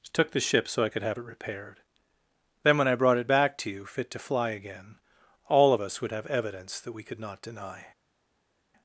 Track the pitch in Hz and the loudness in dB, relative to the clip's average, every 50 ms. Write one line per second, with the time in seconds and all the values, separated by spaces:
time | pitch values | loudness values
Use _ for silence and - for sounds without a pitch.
0 | _ - - - 156 - - 139 - - - 117 - - - - 113 107 - 110 | _ -2 0 0 0 2 0 -2 0 2 2 2 2 2 -2 0 0 0 -2 -4
1 | 101 110 104 123 120 117 117 _ - 117 104 98 101 104 101 _ _ _ _ _ | -4 -4 -6 -6 -10 -14 -16 _ -10 -10 -10 -10 -12 -16 -20 _ _ _ _ _
2 | _ _ _ _ _ _ _ _ _ _ _ _ _ 151 147 147 139 131 127 117 | _ _ _ _ _ _ _ _ _ _ _ _ _ 4 4 4 4 2 2 4
3 | 131 127 123 123 120 117 135 139 143 139 139 - - 107 98 98 101 - - - | 4 4 4 4 2 2 4 4 4 2 0 -6 -10 -10 -10 -10 -14 -10 -8 -8
4 | 120 _ - 113 - - 143 123 120 113 107 104 98 101 95 95 95 104 110 _ | -8 _ -10 -14 -6 -4 -2 -2 -2 -2 -6 -8 -12 -14 -16 -16 -18 -20 -20 _
5 | _ _ _ _ _ _ _ _ _ - 151 139 143 139 127 104 101 95 - - | _ _ _ _ _ _ _ _ _ 2 6 8 8 8 6 4 0 -6 -6 -6
6 | 123 107 110 107 - - 147 123 110 107 98 95 92 98 - - - 127 113 107 | -6 -6 -6 -8 -6 -4 -4 -2 -2 -4 -8 -10 -14 -14 -14 -12 -12 -12 -12 -12
7 | 104 - 107 101 110 104 98 _ - 110 113 107 101 95 92 90 90 - _ _ | -12 -14 -12 -12 -10 -12 -12 _ -14 -16 -14 -12 -12 -12 -12 -14 -18 -20 _ _
8 | _ _ _ _ _ _ _ _ _ _ _ _ _ _ _ _ | _ _ _ _ _ _ _ _ _ _ _ _ _ _ _ _